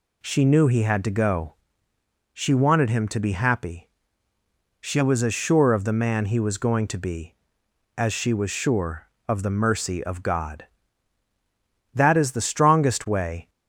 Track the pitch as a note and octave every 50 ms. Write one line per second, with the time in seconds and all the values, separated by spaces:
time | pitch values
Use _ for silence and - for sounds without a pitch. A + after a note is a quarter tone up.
0 | _ _ _ _ - - - D3+ C#3 C3+ D3 D#3 D#3 C3 B2 A#2 G#2+ A2 G#2+ G2+
1 | F#2+ A2+ G2 A2 A2 G#2 F#2+ E2+ D#2+ D#2+ _ _ _ _ _ _ _ _ _ _
2 | _ _ _ _ _ _ _ - - - C#3 B2+ C3+ C#3+ D#3+ D#3+ C#3+ A2 A#2+ A#2
3 | G#2+ G2+ - A2+ G#2 G#2 F#2+ F2 B2 B2+ A#2+ - - E2+ E2+ E2+ _ _ _ _
4 | _ _ _ _ _ _ _ _ _ _ _ _ _ _ _ _ - - - C#3+
5 | C#3 C3+ C3+ A#2 A#2+ A#2 G#2 - - - E3 D#3+ D3 B2+ A2+ G#2 G2 A2 A2 A2
6 | A#2 A#2 A2+ A2 G#2+ G2+ A#2 A#2 G#2+ G#2+ G2 - - A#2+ A2+ A2+ G#2+ G2 - F#2
7 | F2 F#2 E2+ E2 D#2 - _ _ _ _ _ _ _ _ _ _ _ _ _ -
8 | A#2 A2 G2+ - - A#2+ A#2 G2+ G2+ F#2 - - - D3 B2 G2+ F2 E2 D#2+ D#2+
9 | _ _ _ _ _ - A2+ G2 F#2+ G2+ G2 G2+ A2 A2+ G#2+ - - - F#2 E2+
10 | - F2+ F2+ F2+ F2+ G2+ F2 E2+ D#2+ D2+ D2+ D#2 - _ _ _ _ _ _ _
11 | _ _ _ _ _ _ _ _ _ _ _ _ _ _ _ _ _ _ _ B2
12 | C#3 D3 E3 E3 D3+ B2+ - A#2 - - - - D3+ D3+ D#3 D#3+ C#3+ C3 A#2 -
13 | - G#2+ G#2 G2 F2+ E2+ E2 E2+ - _ _ _ _